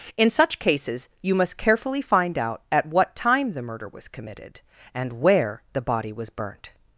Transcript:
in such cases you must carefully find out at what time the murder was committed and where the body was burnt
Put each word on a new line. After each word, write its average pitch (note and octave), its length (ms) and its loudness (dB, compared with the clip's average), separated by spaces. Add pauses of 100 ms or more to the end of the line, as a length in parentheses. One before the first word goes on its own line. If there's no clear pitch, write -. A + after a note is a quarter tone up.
(180)
in A3 140 4
such - 300 2
cases C#3 500 -2 (120)
you F#3+ 140 0
must F#3 220 0
carefully C4 440 0
find F3+ 380 2
out A2+ 220 -4 (100)
at D3+ 160 2
what D#3+ 300 0
time B3+ 340 0
the C3+ 120 -6
murder A2+ 260 -10
was - 180 -10
committed - 540 -14 (340)
and B2 260 -6
where C3+ 420 4 (100)
the C3 80 -2
body A2+ 320 -2
was A2 160 -8
burnt - 440 -10 (240)